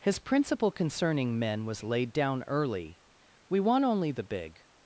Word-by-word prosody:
His 200 -1 +2
principle 270 -5 +2
concerning 150 - 0
men 110 -1 -2
was 110 -1 -6
laid 120 +2 -1
down 135 -3 0
early. 115 - -3 0.5
"We 190 +2 +3
want 240 +7 +4
only 195 - +2
the 120 -4 -6
big 80 -3 -8
140 Hz, 160 wpm, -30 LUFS, -, 0.5 s, want